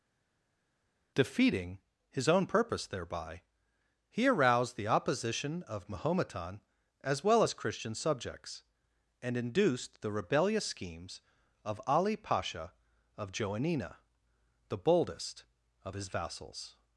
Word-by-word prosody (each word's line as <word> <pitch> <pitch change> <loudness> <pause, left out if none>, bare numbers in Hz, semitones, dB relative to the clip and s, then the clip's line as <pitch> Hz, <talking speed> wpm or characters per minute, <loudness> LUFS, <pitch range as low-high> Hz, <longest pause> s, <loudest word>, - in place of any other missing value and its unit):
Defeating 100 - +3 0.3
his 135 +2 -2
own 180 +3 +6
purpose 230 +7 +1
thereby, 85 -2 -8 0.7
he 240 +6 +2
aroused 125 - +5
the 110 -2 -5
opposition 145 +4 0
of 105 - -9
Mahometan 105 - -3 0.4
as 135 +1 -1
well 220 +2 +7
as - - +4
Christian 115 0 -5
subjects, 150 +1 -4 0.6
and 125 0 -3
induced 125 - +1
the 110 - -3
rebellious 155 - +2
schemes 90 -1 -8 0.4
of 105 0 -6
Ali 205 +7 +3
Pasha - - -3 0.4
of 105 -2 -8
Joannina, 120 - -2 0.7
the - - -5
boldest - - +1 0.4
of 95 +1 -10
his 100 -1 -7
vassals. - - -8
120 Hz, 110 wpm, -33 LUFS, 100-170 Hz, 0.7 s, well